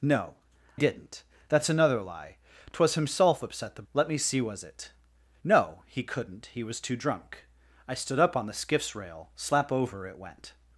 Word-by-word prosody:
No, 140 0 +1 0.4
didn't. - - -1 0.3
That's 150 +1 +4
another 155 -7 +5
lie! 95 -9 -13 0.3
'Twas 160 -1 +3
himself 155 +2 +4
upset 115 -2 -8
the. 110 - -15
Let 150 +2 +2
me 155 - -1
see 135 -2 +2
was 110 -6 -5
it? - - -15 0.5
No! - - +4
he - - -6
couldn't, 95 +5 -8
he 120 - -6
was 115 +1 -6
too 125 - -4
drunk. 115 - -5 0.4
I 130 - -5
stood 135 +2 -4
up 175 +1 +5
on - - -2
the 105 - -8
skiff's 150 +4 -1
rail. 85 -8 -13
Slap 145 - +1
over 110 -8 -2
it 95 -1 -14
went. 90 -5 -16
130 Hz, 180 wpm, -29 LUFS, 105-150 Hz, 0.5 s, another